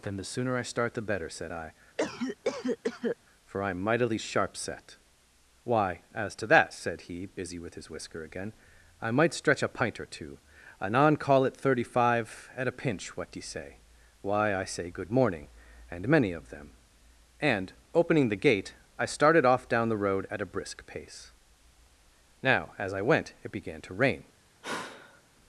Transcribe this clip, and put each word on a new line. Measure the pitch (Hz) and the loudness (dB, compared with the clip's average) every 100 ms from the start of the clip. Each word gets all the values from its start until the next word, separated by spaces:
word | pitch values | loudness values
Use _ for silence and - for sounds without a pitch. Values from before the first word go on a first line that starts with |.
"Then | 104 98 | -6 -6
the | |
sooner | 92 - 127 123 | -6 -4 -2 -2
I | |
start | 120 - 120 | -4 -2 -2
the | - | -2
better," | 107 98 80 | -4 -4 -4
said | - 82 | -10 -8
I, | 85 80 - - - 311 - 254 - - 554 254 - - - 233 - _ _ _ | -8 -10 -14 -12 -6 -4 -4 -6 -4 -4 -4 -4 -4 -4 -4 -4 -4 _ _ _
"for | 98 | -2
I'm | 98 90 | -2 -2
mightily | 101 117 120 110 | 0 2 2 0
sharp | - 117 95 - | -2 0 0 -4
set." | - - - - _ _ _ _ _ _ | -10 -10 -16 -20 _ _ _ _ _ _
"Why, | 120 113 95 85 _ | 0 2 2 -2 _
as | 117 101 - | -6 -6 -6
to | 113 | 6
that," | 156 101 | 6 6
said | - - 82 | -2 -6 -6
he, | - 87 98 | -10 -10 -10
busy | - 87 87 | -10 -10 -10
with | 85 | -12
his | - - | -14 -14
whisker | 78 - 85 | -14 -12 -12
again, | 78 92 101 - - - - - | -10 -10 -10 -12 -20 -20 -20 -8
"I | 113 | 0
might | 123 165 | 2 2
stretch | - - 139 | 2 0 2
a | 113 | 0
pint | - 117 - | 0 -2 -2
or | 73 | -12
two | - 76 71 _ - - - | -12 -14 -14 _ -20 -20 -8
anon' | 98 120 151 151 | 0 4 6 4
call | - 135 | 4 4
it | 131 - | 4 0
thirty | 139 123 | 0 2
five, | 120 123 120 117 113 - - - | 2 2 4 2 -2 -12 -16 -6
at | 127 | -6
a | |
pinch | - 135 95 - - | -4 -4 -4 -8 -10
what | 85 | -10
d'ye | 87 | -10
say?" | - 78 71 - - - - _ | -10 -12 -12 -18 -20 -20 -20 _
"Why, | 98 104 107 | -2 2 2
I | 95 | 0
say | 92 - 87 | -4 -6 -8
'good | 90 87 | -8 0
morning,' | 123 120 82 71 - - - - | 4 4 2 -12 -20 -20 -20 -14
and | 87 104 | -8 2
many | 156 104 | 4 4
of | 82 - | -2 -12
them!" | 73 73 - _ _ - _ _ _ | -18 -18 -20 _ _ -20 _ _ _
And, | 147 107 92 - _ | 0 0 -2 -12 _
opening | 165 170 160 123 | 0 4 4 4
the | 101 | 4
gate, | 147 101 - - _ - | 4 4 -2 -16 _ -6
I | 120 | -6
started | - 147 165 127 | 4 6 8 6
off | 127 - | 4 2
down | 120 117 | 0 0
the | 110 | 0
road | 101 98 95 | 0 0 -2
at | 101 | -6
a | |
brisk | 95 98 - - - | -6 -6 -8 -14 -14
pace. | 82 - - - - _ _ - _ - _ _ _ _ _ | -14 -14 -20 -20 -20 _ _ -20 _ -20 _ _ _ _ _
Now, | 131 110 82 - | 2 2 0 -6
as | 98 | -4
I | 98 | -2
went, | 110 143 - - | 2 2 2 -12
it | - | -10
began | 107 92 80 | -10 -10 -12
to | - | -12
rain. | 92 131 92 - _ _ _ - - - - - - _ _ | 0 0 0 -10 _ _ _ -10 -8 -10 -16 -20 -20 _ _